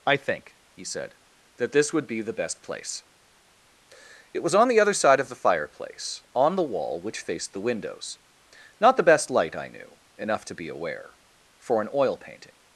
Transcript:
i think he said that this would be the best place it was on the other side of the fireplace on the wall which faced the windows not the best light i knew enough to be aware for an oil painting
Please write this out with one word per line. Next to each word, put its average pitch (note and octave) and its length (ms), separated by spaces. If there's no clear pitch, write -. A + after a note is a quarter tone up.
i C#3+ 120
think - 400
he F#2+ 100
said C#2 340
that A#2+ 160
this C#3+ 200
would D#3 140
be A2+ 140
the G#2+ 120
best E2+ 300
place - 400
it - 60
was E3 160
on A3+ 120
the A#3 120
other G#3 160
side C#3 240
of C3 100
the B2 60
fireplace - 880
on D3 220
the F#3+ 80
wall E2+ 360
which G2+ 200
faced - 340
the G2 140
windows F#2+ 500
not B3+ 180
the G3 60
best D#3+ 260
light F#2+ 260
i C#2 120
knew G#1+ 320
enough G#2 280
to G2+ 100
be E2+ 140
aware C#2+ 500
for A2 280
an G#2 100
oil C3 240
painting - 360